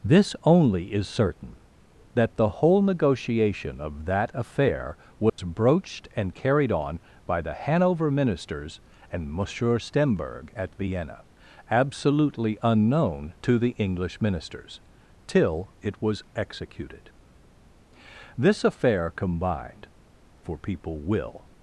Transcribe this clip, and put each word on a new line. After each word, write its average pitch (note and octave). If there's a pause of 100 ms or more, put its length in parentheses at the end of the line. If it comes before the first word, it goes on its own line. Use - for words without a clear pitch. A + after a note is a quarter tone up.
This E3+ (100)
only A2+
is G2+
certain, - (580)
that A#2
the A2
whole F3+
negotiation B2
of D2+
that G2
affair E2 (220)
was A2
broached A2
and G2
carried C3+
on D#2+ (260)
by E2+
the D#2
Hanover D#3+
Ministers F#2+ (320)
and D2+
Monsieur A#2
Stemberg D#2
at F#2+
Vienna, F#2 (480)
absolutely C3+
unknown A2
to A#2+
the A#2+
English F#2
Ministers, - (460)
till F#2+
it G#2
was G#2+ (100)
executed. - (1200)
This F3
affair G2+
combined E2+ (560)
(for E2
people D#2+
will D#2 (120)